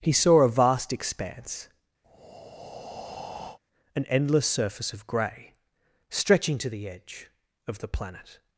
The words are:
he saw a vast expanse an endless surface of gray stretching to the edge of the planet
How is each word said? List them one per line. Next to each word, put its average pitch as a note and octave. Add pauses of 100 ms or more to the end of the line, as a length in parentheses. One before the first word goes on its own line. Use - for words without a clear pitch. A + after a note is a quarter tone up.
he D#3+
saw E3
a C3
vast B2+
expanse - (2250)
an C#3
endless C#3+
surface -
of G#2
gray - (540)
stretching D#3+
to B2+
the G#2
edge - (340)
of G#2
the G#2+
planet - (200)